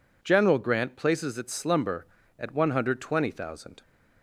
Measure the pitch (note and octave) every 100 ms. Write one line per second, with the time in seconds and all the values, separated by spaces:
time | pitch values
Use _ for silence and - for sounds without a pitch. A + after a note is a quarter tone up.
0 | _ _ - F#3+ G#3 C3+ A#2 A2+ B2 -
1 | D3+ E3 D#3 A2+ - - D#3 E3+ G2 E2+
2 | - _ _ - A#2 C3 D#3+ C3 A#2+ B2+
3 | - D#3+ B2+ - E2 D#2+ - - _ _
4 | _ _